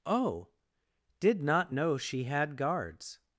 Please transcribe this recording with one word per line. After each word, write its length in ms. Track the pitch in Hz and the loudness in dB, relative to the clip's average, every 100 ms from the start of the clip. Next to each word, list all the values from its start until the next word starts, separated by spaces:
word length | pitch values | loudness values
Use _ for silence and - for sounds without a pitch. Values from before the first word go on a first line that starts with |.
| - | 0
"Oh! 400 | 233 226 85 - _ _ _ _ _ _ _ | 0 0 -4 -10 _ _ _ _ _ _ _
did 240 | 196 214 | 2 2
not 320 | 147 165 175 | 2 2 2
know 240 | 131 165 139 | 0 0 0
she 260 | - 127 | -2 -4
had 320 | 123 143 151 139 | -2 0 -2 0
guards." 640 | 139 175 87 80 - - _ | -2 0 -4 -10 -16 -18 _